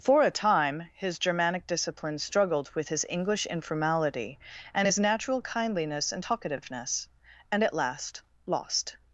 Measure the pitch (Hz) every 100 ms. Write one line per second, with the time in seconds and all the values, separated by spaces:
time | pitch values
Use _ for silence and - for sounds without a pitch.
0 | - 294 233 - 214 185 147 151 170 -
1 | 190 170 185 170 170 180 - 170 - -
2 | 156 151 - 202 190 151 139 165 147 151
3 | - 175 185 208 - 165 - 156 156 165
4 | 151 131 110 143 - - - 196 196 185
5 | 208 220 - 262 - 233 226 190 156 147
6 | - - - - 160 135 - 127 120 -
7 | - _ - - _ 208 214 156 127 143
8 | - - _ _ - 151 - - - -
9 | _